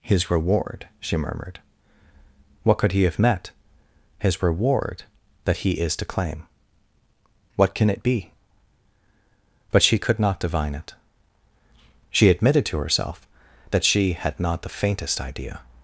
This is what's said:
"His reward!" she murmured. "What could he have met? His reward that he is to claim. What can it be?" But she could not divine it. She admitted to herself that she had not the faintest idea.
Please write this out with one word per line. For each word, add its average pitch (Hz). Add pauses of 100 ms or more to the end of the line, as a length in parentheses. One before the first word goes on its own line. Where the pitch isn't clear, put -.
"His 92
reward!" 87 (120)
she -
murmured. - (1040)
"What -
could 98
he 95
have 85
met? 107 (680)
His 95
reward 95 (420)
that 90
he 92
is 82
to 85
claim. 78 (1120)
What 98
can 107
it 98
be?" 123 (1400)
But 101
she -
could 107
not 101
divine 78
it. - (1160)
She 104
admitted 123
to -
herself - (440)
that 90
she 98
had -
not 85
the -
faintest -
idea. 64 (220)